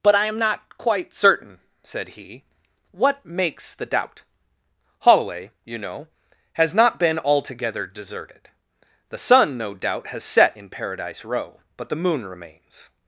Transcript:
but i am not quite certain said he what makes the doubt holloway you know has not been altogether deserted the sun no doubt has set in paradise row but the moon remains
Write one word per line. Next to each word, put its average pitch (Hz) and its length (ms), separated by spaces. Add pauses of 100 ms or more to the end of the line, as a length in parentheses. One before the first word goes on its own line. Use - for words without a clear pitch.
but 202 120
i 208 100
am 220 140
not - 380
quite 202 360
certain 135 460 (240)
said - 260
he 104 340 (480)
what 277 340
makes 175 500
the - 100
doubt - 380 (760)
holloway 104 520 (140)
you 113 120
know 104 300 (460)
has 160 200
not 226 260
been 160 200
altogether 120 680
deserted 95 640 (600)
the 110 80
sun 208 400
no 107 160
doubt 98 340
has 120 160
set - 340
in 104 140
paradise 92 560
row 110 360 (160)
but 117 120
the 147 80
moon 156 300
remains 87 640 (180)